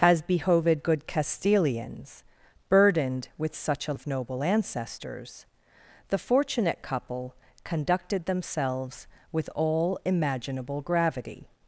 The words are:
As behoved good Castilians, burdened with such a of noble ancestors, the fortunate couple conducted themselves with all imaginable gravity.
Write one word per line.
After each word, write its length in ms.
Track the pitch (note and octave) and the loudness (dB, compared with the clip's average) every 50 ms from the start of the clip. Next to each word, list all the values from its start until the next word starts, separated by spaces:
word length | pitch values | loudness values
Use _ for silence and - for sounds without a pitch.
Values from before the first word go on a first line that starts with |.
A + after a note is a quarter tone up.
| F3 | 8
As 200 | F3 F3+ D#3+ D#3 | 6 6 4 2
behoved 580 | - F3+ E3 - F#3+ F3 E3+ D#3+ E3+ D#3+ D3 | 0 0 0 2 2 2 4 4 2 2 2
good 240 | - E3+ D#3+ D3+ - | 2 0 -2 0 -2
Castilians, 1160 | - - D#3+ D3 - - - - G3 G#3 G3+ F3 C#3+ A#2+ A2+ A#2 B2+ - - C3 - - - _ - _ _ _ _ _ _ _ _ | -4 -4 -4 -2 -2 -6 -2 2 2 4 4 4 2 0 -2 -6 -8 -10 -12 -14 -16 -20 -20 _ -20 _ _ _ _ _ _ _ _
burdened 580 | G3 G3 G3+ G3+ F3 D#3+ C#3 C3 C3 C3 B2 - _ | 6 8 8 6 4 2 0 0 -2 -4 -6 -10 _
with 160 | - D#3 D#3 - | -4 -4 -4 -4
such 340 | - - - C#3+ - - | -4 -2 -2 -2 -2 -2
a 60 | - | -6
of 120 | C#3+ B2+ - | -6 -4 -4
noble 380 | D3 C#3 C3 B2 - C3 B2+ | -4 -4 -4 -4 -4 -4 -2
ancestors, 1040 | C#3 E3 G3+ A3+ G3+ - - A#2+ A#2 - - - - B2+ A#2 G#2+ A#2 - - - - _ _ _ _ _ _ _ - - - - _ _ | 0 2 2 0 0 -2 -6 -8 -8 -8 -10 -12 -12 -12 -12 -12 -12 -14 -18 -20 -20 _ _ _ _ _ _ _ -20 -20 -20 -20 _ _
the 80 | - F#3 | -4 -4
fortunate 640 | - - B3 C4+ C#4+ - - A#3+ G#3 E3+ - _ | 0 2 2 2 2 2 0 0 0 0 0 _
couple 540 | - - C3+ B2 - - B2 B2+ B2+ C3+ - - _ _ _ - | -6 -4 -4 -4 -4 -6 -8 -6 -6 -8 -12 -18 _ _ _ -18
conducted 640 | _ - E3+ D#3 C#3+ F3 F3 F#3 - _ G3+ F#3+ E3 | _ -4 -2 -2 2 2 0 0 0 _ -4 -2 -2
themselves 800 | - F#3 F#3 E3+ - - D#3 C#3 C3 B2+ C3 C3 C3 - - - - - - _ _ | -2 -2 -2 -4 -4 -4 -2 -2 0 -2 -4 -6 -8 -10 -16 -20 -20 -20 -20 _ _
with 180 | - D#3+ D3+ - - | -4 -4 -4 -2 -2
all 460 | - D#3+ D#3 D#3 D#3+ E3 F3+ F#3+ - _ | -2 0 2 2 2 2 0 0 -2 _
imaginable 760 | F#3+ F#3 F3 D#3+ C#3+ C3+ B2+ - - C3 C3 B2 C3+ C#3+ D3 | 0 0 2 2 0 0 -2 -4 -6 -6 -6 -4 -4 -6 -6
gravity. 720 | C#3 - F3 E3+ E3+ E3 C#3 B2+ A#2 - - - - - _ _ _ | -2 0 0 2 2 2 0 -2 -8 -8 -12 -14 -16 -20 _ _ _